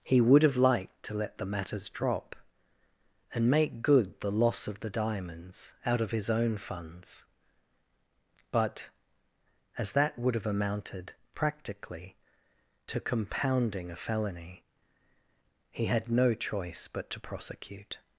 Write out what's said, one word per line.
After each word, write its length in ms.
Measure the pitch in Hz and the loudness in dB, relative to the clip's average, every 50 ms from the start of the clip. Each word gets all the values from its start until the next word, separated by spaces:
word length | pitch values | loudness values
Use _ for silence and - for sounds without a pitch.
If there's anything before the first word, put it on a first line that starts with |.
| _ | _
He 160 | - 131 123 | 4 4 6
would 240 | 117 117 135 147 151 | 8 10 8 8 8
have 140 | 147 131 | 6 4
liked 460 | 127 127 131 123 101 92 - _ _ - | 6 6 6 6 4 -2 -6 _ _ -12
to 100 | - 107 | -6 -4
let 240 | 104 107 - - | -4 -4 -4 -4
the 80 | - 101 | -6 -6
matters 440 | 98 101 101 95 - - 101 - - | -2 -2 -4 -4 -4 -6 -6 -6 -6
drop 460 | - - 139 131 110 - - _ - - - _ _ _ _ _ _ _ _ _ _ _ _ _ _ _ _ _ - | -6 -2 0 0 0 -2 -4 _ -20 -20 -20 _ _ _ _ _ _ _ _ _ _ _ _ _ _ _ _ _ -2
and 160 | 117 117 120 | 2 2 4
make 340 | 135 156 156 143 131 117 | 4 4 2 0 -2 -4
good 380 | 113 - 147 131 104 92 - _ | 4 6 6 6 6 2 -4 _
the 120 | - 101 | -4 -2
loss 340 | 101 110 120 117 113 - - | 2 4 4 4 2 0 -6
of 140 | - 101 - | -8 -8 -6
the 100 | - 107 | -8 -4
diamonds 840 | 101 110 107 110 107 98 92 87 82 85 87 90 - - - - - _ - | -2 -2 -2 0 -2 -2 -4 -6 -8 -10 -12 -12 -12 -12 -12 -12 -16 _ -2
out 160 | 123 120 117 | 0 0 0
of 100 | 113 101 | 0 0
his 180 | 113 113 101 - | -2 -2 0 0
own 280 | 110 113 117 117 110 | 2 2 2 0 0
funds, 680 | 104 - - 95 87 85 80 82 87 - - - - - _ _ _ _ _ _ _ _ _ _ _ _ _ _ _ _ _ _ _ _ _ _ _ _ _ | -4 -6 -8 -8 -8 -8 -12 -14 -12 -12 -12 -12 -12 -14 _ _ _ _ _ _ _ _ _ _ _ _ _ _ _ _ _ _ _ _ _ _ _ _ _
but, 400 | - 117 113 107 - - - - _ _ _ _ _ _ _ _ _ _ _ _ _ _ _ _ _ | 0 0 0 0 -4 -10 -16 -16 _ _ _ _ _ _ _ _ _ _ _ _ _ _ _ _ _
as 140 | - 113 - | -6 -6 0
that 260 | - 139 147 156 - | 2 2 0 0 -2
would 160 | - 120 127 117 | 0 0 0 0
have 140 | 113 101 | 0 -2
amounted 680 | 110 101 101 101 101 101 104 - - - 92 90 - - _ _ _ _ | 0 0 0 0 0 -2 -4 -6 -8 -10 -10 -12 -12 -18 _ _ _ _
practically 840 | - 151 151 - - _ - - _ - - 87 82 92 95 _ _ _ _ _ _ _ _ _ _ _ _ _ _ _ | -2 -2 -2 -2 -4 _ -10 -10 _ -10 -12 -12 -12 -12 -16 _ _ _ _ _ _ _ _ _ _ _ _ _ _ _
to 120 | - - 123 | -6 -6 -4
compounding 920 | - - 127 113 107 - - - - 135 131 127 123 110 101 95 87 87 | -2 -2 -2 -2 -2 -2 -4 -2 0 0 2 2 2 0 -2 -4 -6 -8
a 40 | 85 | -10
felony, 680 | - - - 110 110 107 101 87 87 82 85 90 - _ _ _ _ _ _ _ _ _ _ _ _ _ _ _ _ _ _ _ _ _ _ | -8 -4 -2 -2 0 0 -2 -4 -8 -12 -12 -14 -18 _ _ _ _ _ _ _ _ _ _ _ _ _ _ _ _ _ _ _ _ _ _
he 160 | _ - 117 | _ -2 0
had 220 | 95 113 113 110 | 0 0 0 0
no 260 | 117 117 120 127 123 113 | 2 2 4 4 4 2
choice 540 | - - - - 101 90 87 - - - - | 0 -4 -4 -4 -4 -4 -4 -6 -8 -8 -6
but 180 | - 107 - _ | -6 -8 -6 _
to 80 | - 110 | -10 -10
prosecute. 800 | - - - 95 - - - - - - 101 98 101 _ - - _ _ _ | -8 -10 -10 -8 -8 -10 -10 -12 -12 -14 -14 -14 -12 _ -14 -14 _ _ _